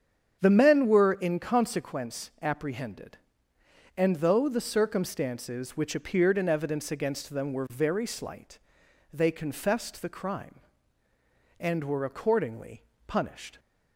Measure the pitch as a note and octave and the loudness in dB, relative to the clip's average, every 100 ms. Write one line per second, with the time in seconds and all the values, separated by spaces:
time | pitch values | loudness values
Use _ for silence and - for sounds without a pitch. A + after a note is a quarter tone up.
0 | _ _ _ _ F#3+ G3+ C#4+ C#4+ B3 G#3+ | _ _ _ _ 6 8 8 8 6 6
1 | G3 G3 F3+ F3 - A#3+ A3+ F3+ - C#3+ | 6 2 -2 -4 0 0 2 -4 -6 -8
2 | A#2+ - - _ D3+ D3 D3 B2 B2 F#2 | -8 -10 -14 _ -6 -4 -6 -8 -10 -12
3 | - - _ _ _ _ _ _ _ - | -18 -20 _ _ _ _ _ _ _ 0
4 | F#3 E3 E3 G#3+ D4 A#3+ - G#3+ G#3+ G3 | 2 4 4 4 2 -2 -2 0 0 0
5 | F3+ - C3+ A#2+ - B2 B2+ - D3+ D3+ | -4 -4 -4 -4 -8 -8 -8 -4 -4 -4
6 | - F#3+ F3+ G3 F3+ D#3 D#3 D3+ - C#3+ | -2 2 4 2 0 0 0 -4 -4 -4
7 | C#3+ C#3+ - C#3+ C#3+ C3 C3 B2 D3+ F#3+ | -4 -4 -8 -6 -4 -6 -6 -2 0 0
8 | A#3 - G#2 - - - _ _ _ _ | -4 -8 -10 -12 -20 -20 _ _ _ _
9 | _ C#3+ E3 D#3+ D#3 - G3+ A3+ - - | _ 0 0 0 -8 -2 -2 -2 -4 -10
10 | F3 - F#3 F3 - - _ _ _ _ | -12 -8 -8 -8 -10 -20 _ _ _ _
11 | _ _ _ _ _ _ F3 E3+ C#3+ C#3+ | _ _ _ _ _ _ -4 -2 -2 -4
12 | C3+ - A3 A3 C3+ A2+ G#2+ A2+ _ _ | -4 -2 0 0 0 -8 -14 -18 _ _
13 | - G#3+ D3 - - - _ _ _ | -4 -4 -4 -10 -20 -20 _ _ _